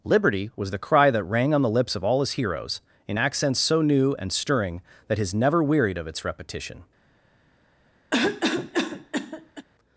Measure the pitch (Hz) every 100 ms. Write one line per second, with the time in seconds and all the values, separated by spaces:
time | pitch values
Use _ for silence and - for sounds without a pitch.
0 | - 127 131 98 104 - 98 98 - 151
1 | 143 113 92 113 135 147 127 113 123 95
2 | 95 131 139 - 110 73 55 - _ _
3 | - 104 135 - 143 123 - 160 151 139
4 | 135 139 92 - - 135 95 85 _ -
5 | _ 107 98 107 131 170 143 151 107 85
6 | 78 - 90 - - 82 - - 90 _
7 | _ _ _ _ _ _ _ _ _ _
8 | _ 254 330 - - - - 349 - -
9 | - 294 - 320 - - - _ _